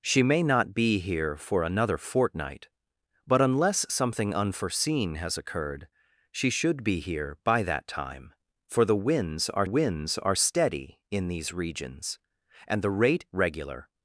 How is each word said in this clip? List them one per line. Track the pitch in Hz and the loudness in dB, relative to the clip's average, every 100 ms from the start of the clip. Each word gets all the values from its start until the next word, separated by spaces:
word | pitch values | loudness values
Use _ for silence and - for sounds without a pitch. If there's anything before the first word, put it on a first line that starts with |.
She | - 139 | 2 4
may | 127 156 | 4 4
not | 160 127 - | 4 4 2
be | 101 117 104 | 2 2 2
here | 90 82 78 | 0 -2 -2
for | 73 - 98 | -4 -2 0
another | 82 95 113 80 | 2 0 0 -2
fortnight. | - 131 123 80 69 69 - _ _ _ _ _ - | 0 0 0 0 -8 -10 -18 _ _ _ _ _ 0
But | 127 | 4
unless | 131 131 180 196 - | 4 4 2 0 -2
something | - 123 113 104 | 0 0 0 -2
unforeseen | 90 101 - 90 - - 151 95 | 0 -2 -2 -4 -2 0 0 -2
has | 78 85 - | -4 -4 -6
occurred, | - 87 73 71 - _ _ _ _ | -6 -6 -4 -8 -14 _ _ _ _
she | - 131 | -2 -2
should | - 165 147 | 0 0 0
be | 110 87 | 0 0
here | 90 78 73 73 | -2 -4 -6 -4
by | - 113 | 0 0
that | 90 71 - | 0 -4 -4
time; | - 67 69 65 _ _ _ _ | -8 -8 -12 -18 _ _ _ _
for | - | 2
the | 110 | 4
winds | 104 110 156 87 78 - | 4 2 0 0 -2 -2
are | - | 0
winds | 95 127 143 80 78 - | 0 2 0 -2 -4 -2
are | 95 98 | 0 2
steady | - 170 156 71 67 _ _ | 2 2 0 0 -8 _ _
in | 101 90 | -4 -2
these | 87 76 | -4 -4
regions, | 87 85 78 64 69 - - _ _ _ - - | -4 -4 -4 -10 -8 -10 -10 _ _ _ -20 -4
and | 107 | 0
the | 101 | 0
rate | 98 120 175 - | 4 4 2 -2
regular." | 90 90 78 71 64 - _ | 0 0 0 -8 -10 -14 _